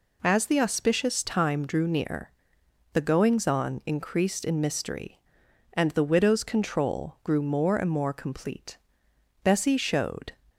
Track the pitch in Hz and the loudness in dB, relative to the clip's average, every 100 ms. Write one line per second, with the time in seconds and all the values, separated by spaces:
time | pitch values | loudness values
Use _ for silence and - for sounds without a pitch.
0 | _ _ 180 208 - 294 233 - - 233 | _ _ 2 2 2 2 2 0 0 0
1 | 247 - - - 160 147 143 160 165 160 | -2 -4 -4 0 0 0 0 0 0 0
2 | - - - _ _ _ _ _ _ 165 | -2 -8 -10 _ _ _ _ _ _ -2
3 | 151 160 220 233 165 135 131 135 - 151 | 2 4 4 2 0 0 -2 -6 -4 -6
4 | - 170 190 - - 160 151 - - - | -2 -2 -2 -2 -4 -2 -2 -4 -8 -8
5 | - _ _ _ _ _ _ - 165 160 | -10 _ _ _ _ _ _ -2 0 2
6 | 147 165 202 220 - 220 202 - 135 69 | 4 4 4 2 0 -2 0 -2 -2 -2
7 | 156 - - 151 147 147 165 208 180 156 | -8 -10 0 0 2 0 2 2 0 0
8 | 139 139 - - 147 - - - _ _ | -2 -4 -8 -8 -8 -10 -14 -20 _ _
9 | _ _ _ _ 185 202 277 269 - 151 | _ _ _ _ 2 4 2 0 0 0
10 | 101 50 - - _ | -2 -6 -14 -20 _